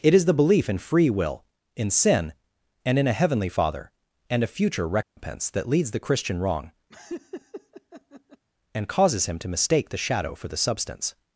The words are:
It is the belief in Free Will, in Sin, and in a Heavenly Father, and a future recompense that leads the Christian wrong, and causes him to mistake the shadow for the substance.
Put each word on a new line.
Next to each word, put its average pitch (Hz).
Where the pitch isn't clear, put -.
It 156
is 185
the 175
belief 151
in 95
Free 160
Will, 85
in 104
Sin, 95
and 127
in 139
a 123
Heavenly 107
Father, 78
and 120
a 113
future 107
recompense -
that -
leads 139
the 113
Christian 117
wrong, 82
and 107
causes 160
him 85
to 98
mistake 127
the -
shadow 87
for -
the -
substance. -